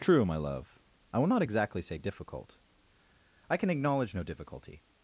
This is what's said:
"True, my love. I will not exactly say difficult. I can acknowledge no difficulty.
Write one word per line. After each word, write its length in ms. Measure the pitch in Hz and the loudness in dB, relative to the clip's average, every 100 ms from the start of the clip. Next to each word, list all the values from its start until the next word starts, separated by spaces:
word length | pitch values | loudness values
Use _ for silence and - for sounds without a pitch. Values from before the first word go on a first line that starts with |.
"True, 240 | - 160 | 8 6
my 100 | 95 | 6
love. 440 | 80 73 67 - - _ _ _ | 0 -2 -4 -10 -20 _ _ _
I 60 | 113 | 0
will 80 | 165 | 2
not 160 | 247 | 2
exactly 400 | 143 107 104 92 | 2 0 0 -2
say 160 | - 80 | -6 -6
difficult. 580 | 98 - - 65 - - _ _ _ _ _ _ _ _ _ | -6 -8 -12 -12 -14 -20 _ _ _ _ _ _ _ _ _
I 80 | 170 | -2
can 100 | 190 | 0
acknowledge 460 | 151 143 139 117 | 0 0 0 0
no 100 | 95 | -4
difficulty. 580 | 82 80 - 69 - 78 _ _ | -6 -10 -12 -14 -14 -20 _ _